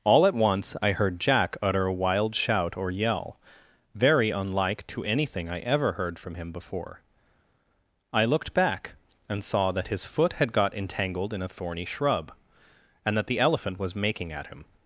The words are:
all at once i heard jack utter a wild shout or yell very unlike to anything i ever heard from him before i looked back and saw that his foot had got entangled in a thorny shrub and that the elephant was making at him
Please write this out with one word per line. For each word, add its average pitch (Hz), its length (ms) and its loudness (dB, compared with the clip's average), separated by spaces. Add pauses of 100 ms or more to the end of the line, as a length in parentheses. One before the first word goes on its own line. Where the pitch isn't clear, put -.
all 127 220 8
at 196 80 4
once 104 480 2
i 104 120 2
heard 90 260 0
jack 117 420 2
utter 95 240 2
a 92 80 0
wild 95 420 0
shout 92 400 0
or 95 140 -4
yell 101 500 -4 (540)
very 117 380 4
unlike 95 560 -2
to - 160 -8
anything 104 440 -2
i 85 120 -6
ever 127 340 0
heard 87 240 -4
from 85 180 -12
him 85 180 -8
before - 500 -10 (1080)
i 110 120 4
looked 131 300 0
back 156 420 0 (320)
and 101 160 -4
saw 95 280 2
that 90 160 -2
his - 180 -4
foot - 280 0
had 127 180 0
got 101 220 2
entangled 98 600 -4
in 92 80 -4
a 92 60 -4
thorny 87 380 -6
shrub 110 480 -2 (720)
and 107 120 2
that 107 100 2
the 113 140 0
elephant 120 400 2
was 95 160 -4
making 101 360 -2
at 73 160 -8
him 73 200 -16 (180)